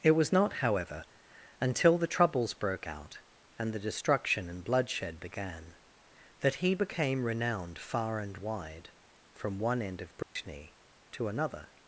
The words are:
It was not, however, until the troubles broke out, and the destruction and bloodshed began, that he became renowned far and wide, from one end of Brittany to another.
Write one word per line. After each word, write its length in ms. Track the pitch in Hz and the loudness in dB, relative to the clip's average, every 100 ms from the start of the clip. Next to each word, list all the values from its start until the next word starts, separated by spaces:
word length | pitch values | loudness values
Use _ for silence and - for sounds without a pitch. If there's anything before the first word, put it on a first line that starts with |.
It 80 | 160 | 8
was 220 | 160 151 | 6 6
not, 200 | 190 202 | 4 4
however, 500 | - 127 98 85 78 - - - - - - | 2 2 2 0 -8 -10 -20 -20 -20 -20 -2
until 380 | 127 127 170 170 | -2 6 6 6
the 100 | 165 | 0
troubles 480 | - 170 135 117 | 4 4 4 0
broke 340 | - 101 92 - | 0 -2 0 -6
out, 320 | 76 78 - - - - - | -10 -12 -18 -20 -20 -20 -4
and 160 | 113 | -4
the 60 | 110 | -2
destruction 680 | 104 - - 139 - - 87 | -4 -2 2 2 2 -2 -2
and 140 | 90 | -8
bloodshed 560 | 90 127 123 - 92 82 | 0 2 2 -4 -6 -8
began, 560 | 87 - 95 82 82 - - - - - - - | -10 -6 -6 -8 -14 -20 -20 -20 -20 -20 -20 0
that 180 | 139 - | 0 2
he 160 | 180 | 0
became 500 | 190 202 - 143 135 | 2 -2 0 0 2
renowned 540 | 120 113 120 107 87 82 | 0 0 0 -2 -4 -10
far 400 | - 117 110 110 | -4 -2 -2 -2
and 180 | 104 92 | -4 -6
wide, 540 | 101 107 78 80 - - - - - | -6 -6 -8 -12 -16 -20 -20 -20 -20
from 280 | - 107 98 | -6 -4 -2
one 240 | 110 123 | 0 0
end 180 | 101 90 | -2 -6
of 160 | 82 - | -10 -10
Brittany 600 | - - - 73 76 - - - - | -10 -8 -12 -14 -16 -20 -20 -20 -20
to 160 | - 110 | -6 -4
another. 440 | 110 151 80 76 - | -2 -4 -6 -14 -20